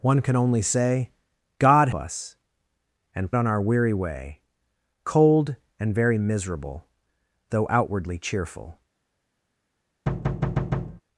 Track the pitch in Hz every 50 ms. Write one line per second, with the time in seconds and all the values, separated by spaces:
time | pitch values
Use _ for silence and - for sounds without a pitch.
0 | - 127 139 139 127 - 127 123 123 123 120 117 104 - - 127 123 123 127 131
1 | 123 - _ _ _ _ _ _ _ _ _ _ - 135 143 147 147 131 - 76
2 | 67 - - - - - _ _ _ _ _ _ _ _ _ _ _ _ _ _
3 | _ _ _ 95 95 90 - 123 120 113 107 104 98 107 120 120 120 117 107 95
4 | 92 82 73 65 65 69 73 _ _ _ _ _ _ _ _ _ _ _ _ _
5 | _ - - 156 156 156 156 156 151 147 127 _ _ _ _ _ 107 110 98 113
6 | 117 120 117 107 104 104 107 104 92 95 87 76 69 71 69 80 _ _ _ _
7 | _ _ _ _ _ _ _ _ _ _ - 110 110 - - 120 110 - 101 98
8 | 82 87 90 85 - - - 98 85 - - - 53 82 82 _ _ _ _ _
9 | _ _ _ _ _ _ _ _ _ _ _ _ _ _ _ _ _ _ _ _
10 | _ - - - - - - - - - - - - - - - - - - -
11 | _ _ _